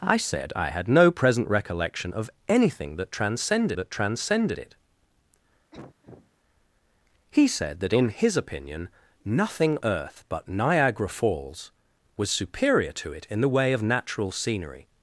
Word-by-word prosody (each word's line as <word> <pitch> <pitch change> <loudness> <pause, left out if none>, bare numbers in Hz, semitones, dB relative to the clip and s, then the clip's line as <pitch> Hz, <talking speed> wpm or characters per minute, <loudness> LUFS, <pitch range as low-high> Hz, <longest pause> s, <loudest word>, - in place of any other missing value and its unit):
I 220 - +4
said 230 - -3
I - - -2
had - - -5
no 175 +1 +8
present 125 -7 +2
recollection 90 -4 -2
of 110 +1 -6 0.2
anything 195 - +2
that 95 +2 -7
transcended 140 - 0
that 95 - -7
transcended 130 - -1
it. 470 +1 -15 2.5
He 295 -2 +6
said 250 - -3
that 95 +2 -3
in 125 0 +5
his 225 - +1
opinion 75 +6 -6 0.4
nothing 155 - +1
earth 110 -4 -4
but - - -7
Niagara 115 - +2
Falls 70 -5 -4 0.4
was - - -2
superior - - +1
to - - -8
it - - -14
in 105 +1 -3
the 140 - +4
way 135 -1 +3
of 130 -4 0
natural 110 -3 -1
scenery. 95 - -5
115 Hz, 140 wpm, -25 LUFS, 100-165 Hz, 2.5 s, no